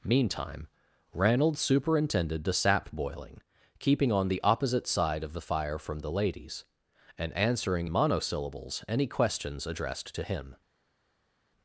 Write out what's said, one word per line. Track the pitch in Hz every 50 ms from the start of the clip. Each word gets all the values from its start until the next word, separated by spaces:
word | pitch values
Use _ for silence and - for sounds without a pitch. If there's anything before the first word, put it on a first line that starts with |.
| -
Meantime | 92 117 135 127 95 - - 69 - 73 71 76 - _ _ _ _ _ _ _ _ -
Ranald | 85 95 107 120 127 147 165 151
superintended | - - - 135 139 135 165 160 151 151 143 - 98 85 76 80 78 78
the | 95 90
sap | - - 98 98 - - -
boiling, | - 76 73 69 69 71 69 - - - _ _ _ _ _ _ _ _
keeping | - 139 139 - 143 127
on | 107 98 95 92
the | 92 87 -
opposite | 104 110 - 139 120 120 120 -
side | - - 101 85 78 78 76 78
of | 76 78
the | 85
fire | - - 87 78 76 73 76
from | 78 - - 78 76
the | 73 76
ladies, | 80 98 107 95 - - 69 - - - - _ _ _ _ _ _ _ _ - -
and | - 85 80 -
answering | 90 101 117 123 113 - 101 92 85 87 85
monosyllables | 82 104 143 156 110 80 - - - 76 71 71 71 71 - - - - -
any | - 110 127 143
questions | 127 - - 123 104 - - - 73 73 71 -
addressed | 80 85 - 80 65 65 - - - -
to | - 85
him. | - 98 76 69 67 62 _ _ _ _ _ _ _ _ _ _ _ _ _ _ _ _ _ _ _ _ _